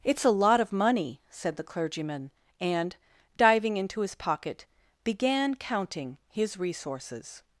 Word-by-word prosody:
"It's 275 +1 +1
a 250 - +9
lot 210 +3 +6
of 220 -2 0
money," 195 - +1
said 165 -3 -5
the 160 - -6
clergyman, 155 -4 -5 0.3
and, 175 0 -1 0.4
diving 225 -2 +6
into 195 +3 -3
his 195 -2 -3
pocket, - - -4 0.4
began 265 +5 +1
counting 185 - -5
his 215 -1 -2
resources. 140 -9 -7
195 Hz, 135 wpm, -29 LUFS, 160-225 Hz, 0.4 s, a